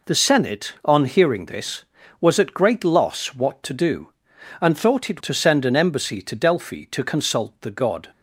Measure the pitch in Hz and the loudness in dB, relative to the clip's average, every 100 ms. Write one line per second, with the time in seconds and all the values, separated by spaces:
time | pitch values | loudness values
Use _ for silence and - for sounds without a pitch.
0 | - 170 - 269 120 104 - - - 147 | -4 -2 2 2 2 -6 -10 -6 2 4
1 | 135 - 170 107 78 101 - - _ _ | 4 2 2 0 -6 -10 -10 -12 _ _
2 | - _ 170 160 - - 196 240 175 160 | -20 _ 2 4 0 2 2 2 2 2
3 | 92 - - 131 135 - - 131 170 82 | 2 -4 -10 -4 -4 -4 -12 -2 -2 -2
4 | 78 _ _ _ - - 170 151 220 269 | -10 _ _ _ -20 -2 0 2 2 0
5 | - 180 - 139 170 151 131 139 175 139 | -4 -10 -6 0 2 4 2 2 2 -2
6 | - 101 - 113 165 170 - 78 - - | -6 -8 -10 0 0 0 -6 -14 -8 -6
7 | 127 156 - 127 110 _ 113 101 123 82 | -4 -2 -2 -2 -4 _ -12 -2 -2 -2
8 | - _ | -12 _